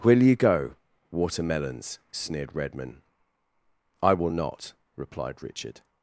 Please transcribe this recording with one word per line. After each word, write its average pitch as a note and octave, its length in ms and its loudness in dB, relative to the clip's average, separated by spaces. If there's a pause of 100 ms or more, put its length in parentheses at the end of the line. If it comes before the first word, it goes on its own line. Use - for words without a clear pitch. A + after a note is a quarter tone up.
"Will A#2+ 200 8
you B2+ 120 8
go, E2 380 2 (380)
Watermelons?" D#2+ 880 -4 (120)
sneered C#2+ 440 -8
Redman. C2 480 -8 (1000)
"I F#2+ 120 6
will E2+ 160 0
not," E2 460 -6 (200)
replied C2+ 480 -10
Richard. - 380 -14 (220)